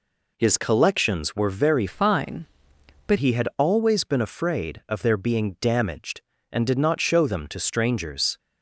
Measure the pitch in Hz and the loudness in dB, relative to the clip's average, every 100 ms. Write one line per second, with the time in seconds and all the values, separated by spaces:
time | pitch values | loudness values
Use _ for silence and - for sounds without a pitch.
0 | _ _ _ _ 113 - - 113 175 196 | _ _ _ _ 2 2 2 4 4 2
1 | - 90 73 - 104 95 147 147 98 - | -2 -2 -4 -2 -2 0 0 2 -2 0
2 | 208 175 139 160 165 _ _ _ _ _ | 0 0 -4 -10 -14 _ _ _ _ _
3 | - 208 131 120 113 - 151 220 220 208 | -2 0 2 0 -2 0 2 2 2 0
4 | - 135 107 - 170 143 82 - - 104 | 0 0 -2 -2 -4 -2 -4 -10 -8 -2
5 | 120 104 113 113 107 90 120 120 101 80 | 0 2 2 0 -2 0 0 2 0 -4
6 | - - _ _ _ 120 117 127 156 165 | -10 -12 _ _ _ -2 0 2 0 0
7 | - 170 147 90 73 90 - - 117 117 | 2 2 2 -2 -6 -6 -4 0 0 0
8 | 82 71 - - _ _ | -4 -4 -4 -4 _ _